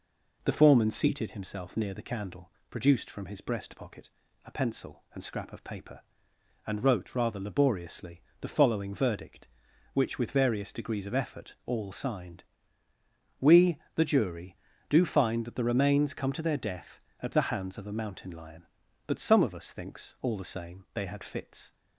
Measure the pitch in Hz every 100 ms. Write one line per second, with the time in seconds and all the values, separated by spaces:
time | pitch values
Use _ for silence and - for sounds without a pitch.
0 | _ _ _ _ - 135 151 127 110 -
1 | 143 - 107 104 95 98 90 - 104 98
2 | - 113 98 90 87 _ _ 117 127 131
3 | - - 92 101 - 117 - - 87 -
4 | - _ _ _ - - 127 - 78 -
5 | _ 98 - 113 95 - - 101 - -
6 | _ _ _ _ _ _ - 107 131 113
7 | - 127 117 104 98 95 139 98 87 -
8 | 87 85 _ _ - - 131 107 98 98
9 | 131 101 78 - - _ _ _ _ -
10 | 131 - 117 139 135 107 98 - 110 107
11 | 98 123 117 - - - - 120 98 -
12 | 135 98 90 85 _ _ _ _ _ _
13 | _ _ _ _ 139 175 180 160 _ -
14 | 160 143 98 85 90 - _ _ _ 151
15 | 180 151 117 117 117 120 120 120 143 143
16 | 147 - 135 135 160 143 110 92 - -
17 | _ _ 120 151 139 110 95 101 101 107
18 | 110 92 95 82 80 80 - _ _ _
19 | - 139 - 220 123 90 - - 85 -
20 | - _ 131 104 92 92 85 92 - -
21 | 92 98 - 113 - - - _ _